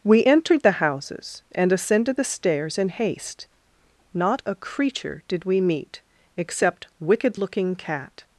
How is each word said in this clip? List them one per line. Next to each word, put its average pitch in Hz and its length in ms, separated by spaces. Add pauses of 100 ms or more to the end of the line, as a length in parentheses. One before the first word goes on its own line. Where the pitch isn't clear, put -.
We 220 220
entered 302 380
the 202 100
houses, - 800
and 185 220
ascended 226 440
the 277 80
stairs 156 540
in 190 120
haste. - 580 (640)
Not 185 320
a 202 80
creature 156 760
did 180 160
we 190 160
meet, 175 420 (340)
except - 520 (120)
wicked 202 400
looking 185 400
cat. - 480 (140)